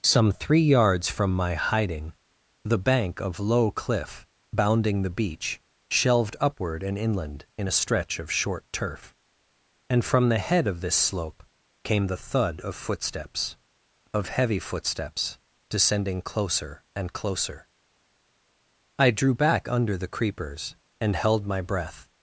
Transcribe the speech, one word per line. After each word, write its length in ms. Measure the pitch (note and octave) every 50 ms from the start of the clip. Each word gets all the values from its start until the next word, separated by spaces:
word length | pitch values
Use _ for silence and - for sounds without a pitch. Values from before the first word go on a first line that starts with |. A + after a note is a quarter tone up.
| -
Some 280 | - - B2 A2 G#2
three 300 | F#2+ - - - D3+ E3
yards 480 | D#3+ D3+ C#3 B2 A2 G2+ F#2 F#2 F2+ -
from 220 | - - G#2 F#2+
my 220 | F#2 F#2 F2+ F2 F2
hiding 600 | E2 - - - A2 A2 F2+ E2 D2+ D2+ D#2+ - _ _ _ _ _ _ _ _ _ _
the 140 | G#2+ A2+ F#2+
bank 400 | F#2 C3 C3 B2+ G#2+ F2+ F2 -
of 200 | G2 F#2+ E2+ -
low 300 | G2+ G#2+ A#2 A#2+ A#2 G#2+
cliff 560 | - - - - A#2 F#2 D2 - - - - _ _ _ _ _
bounding 520 | - G#2+ G#2 G#2 A2 A2+ G#2 A2 G2+ G2+ F#2+
the 120 | F#2 F2
beach 460 | - A2 F2+ D#2 - - - - - _ _ _ _ _ _
shelved 440 | - - - B2+ B2 A#2+ A2+ G#2 - -
upward 420 | C#3+ C#3+ - - F#2+ E2+ D#2+ E2
and 160 | F#2 G2 G2
inland 480 | G#2 A2+ A2+ G#2+ F#2 D#2+ D2+ D2+ C#2 - _ _
in 100 | - G2+
a 60 | F#2+
stretch 480 | - - - - A#2+ F#2+ E2+ _ - -
of 120 | D#2+ D#2
short 340 | - - - G#2 F#2 E2+ _ _
turf, 440 | - - A2 F2+ - - - - _ _ _ _ _ _ _ _ _ _ _ _ _ _ _ _
and 160 | B2+ B2 A2+
from 240 | - - B2+ B2 A#2+
the 100 | A#2 G#2
head 300 | - - F3 F3+ C#3+ G#2+
of 120 | F2+ F2
this 140 | F#2 F2 -
slope 480 | - - - G2 F2+ D#2+ D#2 - _ - _ _ _ _ _ _ _
came 240 | _ - A2 G2+ G2
the 160 | F#2 F#2 -
thud 380 | - - - C3 A2+ F2 D#2+ -
of 160 | - G2 G2
footsteps 800 | - - - G2+ - - - - - D2+ - _ - - - - _ _ _ _ _ _ _ _ _ _ _
of 160 | - G#2 G2 -
heavy 320 | - - B2+ A2+ G#2+ F#2
footsteps 760 | - - - D#2+ - - - - D#2+ C#2 _ - - - - _ _ _ _ _ _ _
descending 520 | - G2+ - - G#2+ G2+ G2 G2 F#2 F#2
closer 640 | - - - A2 G#2 F2+ - - - D2 C#2+ - _ _ _
and 160 | - F2+ F2
closer. 560 | - - - G2+ F#2+ - - - D2 - - _ _ _ _ _ _ _ _ _ _ _ _ _ _ _ _ _ _ _ _ _ _ _ _ _ _
I 140 | - C#3 B2+
drew 240 | A2+ - C3+ C3+ B2+
back 320 | - D3 D#3 D#3 - -
under 300 | - B2 A#2+ A#2+ G#2 G2+
the 120 | F2 F#2 -
creepers, 680 | - - A#2 G#2 F#2+ - E2 C#2+ C#2+ D2+ - - - _ _ _ _ _
and 140 | A2 G#2+ F#2+
held 300 | - - A2 A2 G#2+ G2+
my 160 | G2 G2 F#2+
breath. 480 | F2+ F2 G2+ F#2 D#2+ D#2 - - - _ _ _